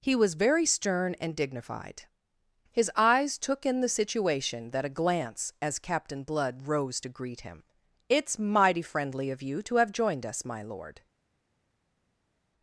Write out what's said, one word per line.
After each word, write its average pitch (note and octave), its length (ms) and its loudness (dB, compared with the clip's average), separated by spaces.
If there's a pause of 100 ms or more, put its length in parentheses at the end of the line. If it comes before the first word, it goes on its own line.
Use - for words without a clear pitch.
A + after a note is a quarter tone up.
He C4 140 2
was G#3 180 4
very C4+ 320 4
stern F3+ 540 0
and E3 160 -4
dignified. B2 680 -6 (680)
His A3+ 240 2
eyes B3+ 420 4
took C4+ 300 -2
in B3+ 140 2
the B3 80 2
situation D#3 800 0
that C3 160 -2
a C#3+ 40 -2
glance, D#3+ 720 -2
as D3 160 -2
Captain D3+ 460 -4
Blood C3+ 420 -2
rose C#3+ 340 -2
to B2+ 100 -8
greet B2+ 320 -10
him. E2+ 220 -16 (440)
"It's D4 300 2
mighty G3 440 4
friendly C#3 480 -4
of C3 120 -6
you C#3 220 -6
to A#3+ 120 -2
have A#3 160 4
joined F#3 340 -2
us, - 200 -8
my A2+ 160 -6
lord." F#2 400 -12 (1600)